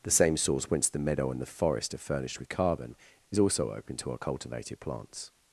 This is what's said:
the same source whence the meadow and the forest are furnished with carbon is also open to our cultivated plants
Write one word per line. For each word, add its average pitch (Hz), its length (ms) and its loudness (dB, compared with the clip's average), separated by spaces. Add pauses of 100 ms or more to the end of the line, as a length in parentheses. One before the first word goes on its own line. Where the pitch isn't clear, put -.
the - 80 -2
same 80 240 6
source 71 360 0
whence 73 180 2
the - 80 -4
meadow 73 320 0
and 64 100 -4
the 62 60 -4
forest 71 480 0
are - 60 -10
furnished 65 400 -4
with 64 100 -12
carbon 78 460 0 (340)
is 98 100 2
also 92 360 4
open 53 240 -8
to - 140 -6
our 60 60 -6
cultivated 60 640 -6
plants - 540 -10 (200)